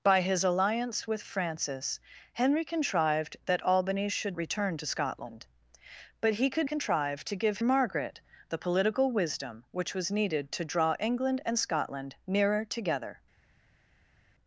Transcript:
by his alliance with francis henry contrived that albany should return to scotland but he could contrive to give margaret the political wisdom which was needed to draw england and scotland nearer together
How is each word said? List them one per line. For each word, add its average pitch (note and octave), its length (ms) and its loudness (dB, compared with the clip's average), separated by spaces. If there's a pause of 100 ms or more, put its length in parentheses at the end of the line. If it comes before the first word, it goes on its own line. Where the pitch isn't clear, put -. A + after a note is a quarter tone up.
by F#3+ 180 6
his F3+ 220 2
alliance G#3 640 0
with G#3+ 140 -2
francis D#3+ 760 -4 (340)
henry C#4+ 320 2
contrived D#3+ 800 0
that F3+ 160 0
albany G3 480 2
should G3 260 -4
return F3 400 -2
to D3 100 -6
scotland B2 600 -6 (760)
but A3 140 4
he B3 160 2
could D4+ 180 0
contrive D#3 580 -2
to F#3+ 180 -4
give F3 200 0
margaret A#3 600 2 (300)
the E3 80 -2
political G#3+ 520 2
wisdom D3 600 -2
which F3 220 -4
was F#3 180 -2
needed D#3+ 400 0
to E3+ 120 -4
draw D#3+ 360 2
england B3+ 440 0
and A#3 140 0
scotland C#3 560 -2 (100)
nearer G3+ 400 2
together C#3 560 -4 (1300)